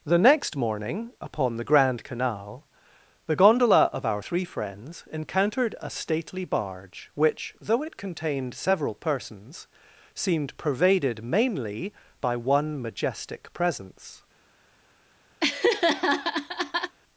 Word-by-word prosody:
The 170 +3 +4
next 255 - +6
morning, 120 - -3
upon 125 -6 -2
the 120 - -4
Grand 135 -4 +4
Canal, 115 -5 -5 0.6
the 155 - +1
gondola 225 +5 +7
of - - -5
our 105 -2 -1
three 175 - -2
friends 105 - -8
encountered 200 +9 0
a - - -7
stately 165 +3 -4
barge 95 - -5
which, 155 +1 +1
though 230 +6 +1
it 315 - -9
contained 150 -9 -4
several 160 - 0
persons, 130 - -6 0.5
seemed 160 -8 -1
pervaded 145 - +2
mainly 175 - -1 0.3
by 120 -2 0
one 140 +4 0
majestic 115 -2 -6
presence. 175 0 -4
150 Hz, 105 wpm, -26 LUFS, 120-185 Hz, 0.6 s, gondola